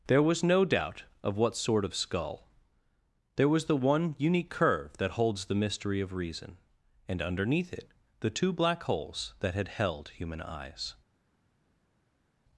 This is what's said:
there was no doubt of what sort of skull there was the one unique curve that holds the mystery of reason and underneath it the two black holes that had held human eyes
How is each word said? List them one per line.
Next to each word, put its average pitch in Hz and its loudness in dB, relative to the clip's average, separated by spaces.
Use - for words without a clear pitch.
there 139 6
was 165 2
no 180 6
doubt 87 -2
of 101 -2
what 110 2
sort 107 2
of 87 -6
skull - -6
there 135 4
was 156 2
the 156 2
one 147 2
unique 170 2
curve 82 0
that 95 0
holds 110 0
the 98 -2
mystery 101 -2
of 95 -6
reason 85 -8
and 90 -2
underneath 98 0
it - -12
the 110 0
two 185 0
black 170 0
holes - -4
that 92 -2
had 98 -2
held 80 -4
human 82 -8
eyes 73 -10